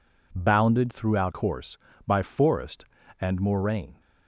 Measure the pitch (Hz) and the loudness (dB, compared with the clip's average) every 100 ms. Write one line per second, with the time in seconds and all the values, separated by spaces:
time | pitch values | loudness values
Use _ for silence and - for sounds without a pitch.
0 | _ _ _ 92 87 104 113 117 123 - | _ _ _ -4 2 4 4 2 0 -2
1 | 110 107 92 - 104 65 - - _ _ | -2 0 -2 -2 -4 -4 -10 -20 _ _
2 | - 101 92 - 160 92 65 - - _ | -2 0 0 0 0 0 -6 -16 -20 _
3 | - - 92 92 101 101 101 107 69 - | -20 -8 -4 -2 0 0 -2 -4 -8 -20
4 | _ _ | _ _